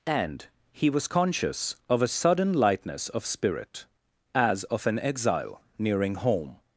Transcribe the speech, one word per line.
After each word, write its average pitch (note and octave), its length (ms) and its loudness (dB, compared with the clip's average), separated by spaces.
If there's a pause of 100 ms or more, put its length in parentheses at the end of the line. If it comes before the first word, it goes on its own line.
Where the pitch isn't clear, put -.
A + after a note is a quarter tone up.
And F#2 420 -2 (240)
he - 180 2
was C#3 180 0
conscious F3 720 -2 (140)
of B2 120 4
a B2 60 2
sudden F#3 460 2
lightness G2+ 560 0
of - 160 -4
spirit, - 600 -4 (480)
as G#2+ 300 2
of - 220 -4
an A2 140 0
exile G#2 640 -2 (160)
nearing G2 380 0
home. F#2 420 -2 (200)